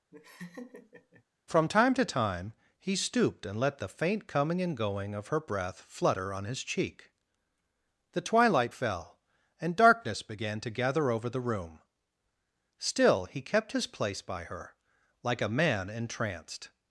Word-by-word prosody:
From 160 -3 +4
time 225 +9 +6
to 255 -2 +3
time, 105 - -2 0.3
he 195 +1 -2
stooped 195 - +1
and 105 +2 -7
let 140 +2 0
the - - -7
faint 190 +6 -2
coming 155 +5 0
and 175 -5 -2
going 100 -2 -4
of 105 0 -9
her 155 +1 0
breath 100 -9 -5
flutter 95 +1 -1
on 95 +1 -7
his 125 +4 -5
cheek. - - -4 1.0
The 175 - -3
twilight 225 - +4
fell, - - -5 0.4
and 165 +2 -3
darkness 230 0 +7
began 110 -1 -6
to 110 -1 -8
gather 135 +3 +2
over 120 +1 -1
the 125 -1 -5
room. 85 -9 -4 1.0
Still, 95 -1 +4
he 140 - -9
kept 210 +11 0
his 260 -3 -1
place 105 -5 -4
by - - -8
her, - - -12 0.5
like - - -1
a - - -1
man 95 +1 +2
entranced. 115 -6 -6
125 Hz, 150 wpm, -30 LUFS, -, 1.0 s, darkness